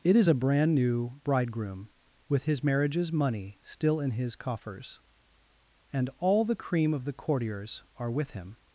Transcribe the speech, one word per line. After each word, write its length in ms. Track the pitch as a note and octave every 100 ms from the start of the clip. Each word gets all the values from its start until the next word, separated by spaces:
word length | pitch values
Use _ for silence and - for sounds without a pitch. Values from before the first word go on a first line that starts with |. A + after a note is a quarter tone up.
It 120 | E3+
is 140 | A3 F3+
a 60 |
brand 400 | C3+ C3+ C#3+ D#3
new 460 | D3 B2 A#2+ A#2+ C3+
bridegroom, 640 | - C3+ B2 A2 G#2 F#2+ G#2 _ _ _ _
with 160 | C#3+
his 180 | - C#3
marriages 520 | C#3+ C#3 C#3+ D#3 E3+
money 460 | D#3+ C#3 A2+ F#2+ -
still 380 | - - D#3 D#3
in 100 | C#3+
his 240 | A#2 B2 -
coffers; 640 | - A#2 - G2 A#2+ - _ _ _ _ _ _ _ _ _
and 160 | C3+ B2+ -
all 240 | F3+ G#3
the 120 | A3 A#3
cream 380 | - E3+ D#3
of 120 | D3 C3
the 80 |
courtiers 720 | - - C3+ A2+ G#2 G#2+ - - -
are 140 | A#2+
with 200 | A#2+ D3
him. 260 | G2 F2+ A2 _